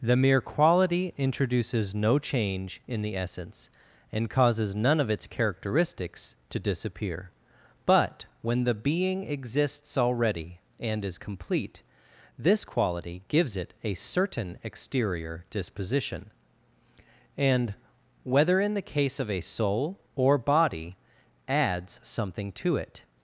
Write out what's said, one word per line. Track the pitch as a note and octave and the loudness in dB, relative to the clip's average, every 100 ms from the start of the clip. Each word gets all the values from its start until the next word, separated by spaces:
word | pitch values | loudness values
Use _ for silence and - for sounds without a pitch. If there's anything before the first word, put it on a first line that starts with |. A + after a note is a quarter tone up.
The | A2+ | 4
mere | B2 C3 C3+ | 4 6 4
quality | - - D#3 F3 F#3 F3 F#3 | 2 2 4 6 2 0 -2
introduces | - C3+ - C3 B2 A#2 A#2+ G2+ | -2 -2 0 2 2 2 0 0
no | G#2 G#2+ C#3+ | 0 2 2
change | - C3 G2+ F#2+ F#2+ - - | 2 0 0 -2 -6 -10 -6
in | A2+ | -4
the | G#2+ | -2
essence, | F#2+ F2+ - G2 - - _ - - _ | -2 -4 -6 -10 -10 -14 _ -20 -20 _
and | A2 A2+ | -4 0
causes | C3 B2 A2 G#2 | 4 4 4 -2
none | G2 A#2+ D#3+ | 2 2 2
of | A#2 | 2
its | G#2+ - | -2 -4
characteristics | - A2 F#2 G2+ B2+ F3 - F2+ - - - _ | -2 -2 0 -2 0 0 -2 -8 -6 -10 -12 _
to | A2+ | -4
disappear; | G2 F#2 G#2+ - G2 E2+ F#2 _ _ _ - _ | -2 -2 -4 -6 -6 -6 -10 _ _ _ -20 _
but, | - F#3 A2 - - _ | 4 4 4 -4 -20 _
when | A2+ A#2+ | -2 2
the | A#2+ | 2
being | G#2+ C#3 E3+ F#3 F#3 | 0 0 0 0 -2
exists | - C#3+ B2 B2+ D3 - - C#3 | -4 -6 -2 0 0 -2 -4 0
already, | B2 B2 A2+ F2+ E2 F2 _ _ | 2 2 0 0 -8 -12 _ _
and | A2+ G#2+ | -4 -2
is | G2 - | -4 -6
complete, | - G2+ - F3 G2 - _ _ _ - - - | -8 -10 -2 -2 -2 -12 _ _ _ -20 -20 -2
this | B2+ G#3+ | 2 2
quality | - - G2 F2 F2 F2 - | 0 0 0 0 -6 -10 0
gives | D3+ D3 G2 | 0 2 -2
it | - - | -6 -6
a | A2 | -4
certain | F#2 - F3+ G3 - F#2 E2+ | -4 -2 -2 -2 -2 -6 -6
exterior | G#2+ - - C3 G#2+ F2 E2 E2 - | -10 -10 -4 0 0 -2 -4 -8 -6
disposition; | G#2 F#2 - F#2 C3+ - F2 G2 _ _ _ _ _ _ - _ _ _ - | -6 -6 -6 -2 -2 -2 -8 -10 _ _ _ _ _ _ -20 _ _ _ 0
and, | C#3 B2+ A#2+ G2 _ _ _ _ | 2 4 0 -4 _ _ _ _
whether | B2+ C3 D#3 F#3+ | 2 4 4 4
in | G#3 G#3 | 2 -2
the | - | -2
case | D3 C#3+ - | 0 0 0
of | A2+ | -2
a | F#2+ | -2
soul | - - G#2 G#2 D3+ G3 _ - | -4 -2 0 2 -2 -6 _ 0
or | C3 C#3 | 4 4
body, | - D3 E3 E2 E2 F#2 _ _ _ _ - | 4 2 2 -2 -8 -12 _ _ _ _ -2
adds | C#3+ A#2+ F2+ F2+ - | 0 2 0 -4 -10
something | - - G2+ G2+ G2+ | -6 -2 -2 -4 -6
to | - F3 B2 | -4 -2 -2
it. | E2+ - _ _ | -4 -12 _ _